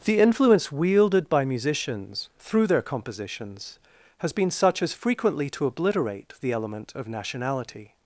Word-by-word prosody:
The 215 0 +2
influence 220 - +6
wielded 190 +3 +4
by 145 -4 +3
musicians, 125 -6 -3
through 220 0 +2
their 185 -5 +3
compositions, 105 -4 -9 0.4
has 165 -4 -3
been 190 -2 +1
such 185 +1 +2
as 175 - -1
frequently 220 -11 -1
to 145 - -2
obliterate 165 - -2
the 130 - -2
element 110 -2 -6
of 135 -4 -9
nationality. 115 0 -6
145 Hz, 140 wpm, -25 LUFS, -, 0.4 s, influence